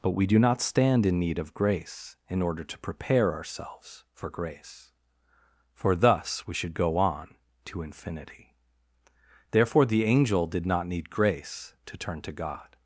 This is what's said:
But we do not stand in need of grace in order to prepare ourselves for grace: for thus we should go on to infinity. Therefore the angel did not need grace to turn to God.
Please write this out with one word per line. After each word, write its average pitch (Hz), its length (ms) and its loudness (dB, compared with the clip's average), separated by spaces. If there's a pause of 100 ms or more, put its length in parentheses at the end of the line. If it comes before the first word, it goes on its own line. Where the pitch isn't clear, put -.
But 95 100 0
we 98 140 2
do 107 140 4
not 123 220 4
stand 131 440 2
in 90 140 2
need 85 180 0
of 78 160 -6
grace - 600 -4 (120)
in 92 140 -2
order 82 220 -2
to - 160 -12
prepare 107 540 0
ourselves - 720 -14 (100)
for - 160 -10
grace: - 640 -12 (840)
for 95 220 0
thus 104 520 2
we 101 60 -8
should 85 200 -6
go 85 240 0
on 80 380 -2 (300)
to - 160 -8
infinity. - 760 -12 (960)
Therefore 120 340 6
the 110 200 2
angel 107 420 4
did 85 180 -4
not 87 220 0
need 87 220 -6
grace - 680 -2 (100)
to - 120 -16
turn 78 260 -8
to - 80 -10
God. 78 540 -10